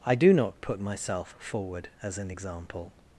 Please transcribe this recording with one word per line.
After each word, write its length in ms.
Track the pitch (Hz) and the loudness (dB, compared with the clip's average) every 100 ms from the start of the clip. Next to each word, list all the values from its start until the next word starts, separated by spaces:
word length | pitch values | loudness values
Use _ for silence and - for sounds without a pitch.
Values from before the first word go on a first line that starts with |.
"I 100 | - | 2
do 180 | 127 175 | 6 8
not 280 | 180 107 - | 8 4 -4
put 180 | - 98 | -6 -4
myself 560 | 101 98 - 92 - - | -4 -4 -4 -6 -6 -14
forward 520 | - 110 95 90 - _ | -8 -6 -6 -8 -12 _
as 160 | 107 98 | -8 -8
an 140 | 95 | -8
example." 640 | 92 95 85 87 90 87 _ _ | -8 -10 -10 -10 -12 -12 _ _